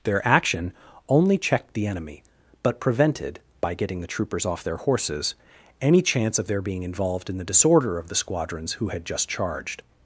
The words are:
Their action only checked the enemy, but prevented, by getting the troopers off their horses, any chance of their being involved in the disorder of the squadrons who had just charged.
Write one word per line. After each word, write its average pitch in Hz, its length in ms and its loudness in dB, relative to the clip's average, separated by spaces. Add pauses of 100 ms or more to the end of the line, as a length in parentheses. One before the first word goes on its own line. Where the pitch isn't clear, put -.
Their 101 240 0
action 92 460 2 (340)
only 185 300 6
checked - 360 0
the 104 140 -2
enemy, 80 360 -8 (400)
but 120 160 0
prevented, 131 600 0 (200)
by 87 140 0
getting 92 280 -4
the 85 60 -8
troopers - 380 -4
off 87 180 -2
their 82 140 -4
horses, 82 580 -2 (440)
any 170 220 6
chance 110 380 0
of 98 80 -2
their 101 140 0
being 92 220 -4
involved 90 460 -2
in 92 80 -6
the 92 60 -6
disorder 131 540 2
of 82 100 -8
the 85 80 -10
squadrons 82 580 -6
who 104 160 -4
had 87 160 -8
just - 240 -4
charged. - 540 -6 (220)